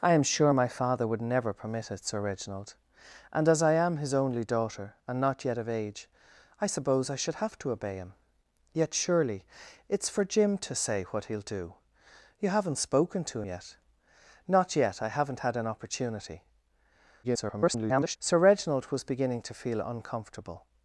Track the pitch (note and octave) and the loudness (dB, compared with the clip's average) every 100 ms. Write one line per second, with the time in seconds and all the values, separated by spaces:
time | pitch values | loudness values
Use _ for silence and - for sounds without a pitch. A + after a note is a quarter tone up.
0 | F3 E3 C3+ - D3+ C3 B2 - B2 B2 | 6 6 4 4 6 6 2 0 0 0
1 | A2+ A2+ A#2 B2+ A#2 G2+ A2 A2+ A2 G2 | 0 -2 0 0 0 -6 -6 -8 -6 -8
2 | - G#2+ G2+ F#2+ - G2 G2+ - _ _ | -6 -4 -4 -4 -8 -12 -12 -20 _ _
3 | - - - D#3 D#3+ D#3+ D#3+ D#3+ F3 D#3+ | -20 -20 -6 2 4 6 4 4 2 0
4 | C#3+ C#3 C3+ A#2+ A2+ A#2 A2 - G2+ _ | 0 2 2 0 0 0 0 -4 -14 _
5 | - B2+ C3+ C3 C3+ A#2 A2+ A2+ G#2+ G2+ | -6 0 0 0 -4 -4 -2 -4 -4 -10
6 | - _ - - _ _ G#3 - C3+ C3 | -20 _ -20 -20 _ _ -4 -2 2 2
7 | C3 C3+ - - G#3+ - C#3 A2 G#2 F#2+ | 2 -2 -4 -4 -6 -4 -6 -4 -4 -6
8 | F#2 - _ _ _ _ _ D#3+ D#3 - | -10 -16 _ _ _ _ _ -2 0 0
9 | - E3+ C#3 G2 _ - - - _ G3+ | 2 2 2 -4 _ -20 -20 -20 _ -4
10 | - - G3 G#3+ G#3 G3 - C3 - G#2 | -2 -2 0 4 4 2 -4 -4 -2 -2
11 | F2+ G#2+ - G#2+ G2 G2+ F2 - _ _ | -2 -6 -4 -8 -6 -8 -8 -12 _ _
12 | - - - _ G3 G#3 F#3+ C3+ - C3+ | -20 -20 -20 _ -2 0 -2 -4 2 2
13 | F3 F#3+ D#3+ A2+ G2+ F2 - - _ _ | 2 -2 -4 -6 -6 -8 -12 -20 _ _
14 | _ _ - - - F#3 F3+ D#3+ A2+ - | _ _ -20 -18 2 2 4 2 2 0
15 | A2 C#3+ C#3+ B2 B2+ A#2 A2+ A2 - - | -4 -2 -2 0 -2 -2 -4 -6 -10 -4
16 | B2 G#2+ - E2 _ _ _ _ _ _ | -4 -4 -10 -16 _ _ _ _ _ _
17 | _ _ A#2+ A#2+ G#2+ G#2 A2 A#2 A2 C3 | _ _ -2 -2 -2 0 0 2 2 2
18 | D3+ - - F3 F#3 G3+ - C#3 - C3+ | 0 -4 0 6 6 6 2 -2 -2 -6
19 | - C3 C3 A#2+ - A#2 B2 A2 G#2+ A#2+ | -4 -2 0 -2 -6 -8 -4 -2 -4 -6
20 | - A#2 G#2+ - G#2+ E2+ _ _ | -6 -8 -8 -14 -14 -14 _ _